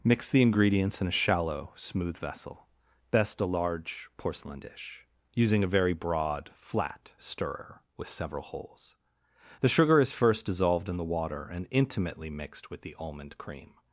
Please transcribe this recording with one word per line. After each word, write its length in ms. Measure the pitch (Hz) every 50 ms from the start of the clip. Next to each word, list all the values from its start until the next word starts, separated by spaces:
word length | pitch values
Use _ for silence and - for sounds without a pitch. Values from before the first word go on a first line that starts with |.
| -
Mix 280 | 117 120 120 - -
the 100 | - 135
ingredients 580 | 123 117 101 104 104 101 101 98 95 101 - -
in 60 | 98
a 120 | 90 -
shallow, 560 | - - - 95 87 82 80 73 71 73 - -
smooth 420 | - - - - 98 87 85 82
vessel, 480 | - - 71 - - - - - - _ _ _ _ _ _ _ _ _ _
best 280 | - 113 107 - - -
a 60 | 104
large 640 | 90 90 87 87 87 85 82 82 - - - - - _
porcelain 420 | - - 87 80 - - 78 71 69
dish, 460 | - - - - - - - - _ _ _ _ _ _ _
using 280 | 120 120 110 107 104 98
a 100 | 90 95
very 200 | 98 92 90 87
broad, 560 | 80 - 85 85 80 78 78 73 71 71 - -
flat 560 | _ - - - 110 80 71 - - _ - _ _
stirrer 640 | - - - - 92 73 71 - - - - - _ _ _
with 120 | - - -
several 320 | - - 85 73 73 71
holes. 540 | 71 - - 67 - - - - - - - _ _ _ _ _ _ _ _ _ _ - - -
The 80 | -
sugar 320 | 127 - - 165 151 160 151
is 140 | 131 -
first 340 | - - 123 113 107 - -
dissolved 420 | - 92 90 92 87 87 85 87 87
in 100 | 87 90
the 60 | 85
water 440 | 82 85 82 82 78 76 71 69 71
and 180 | 87 90 90 -
intimately 600 | - 131 139 135 - 101 92 85 - - 80 78
mixed 400 | 76 76 76 - - - - -
with 120 | - -
the 120 | - 80 76
almond 400 | - 85 80 76 73 73 71 - -
cream. 400 | - - 73 69 - - _ _ _ _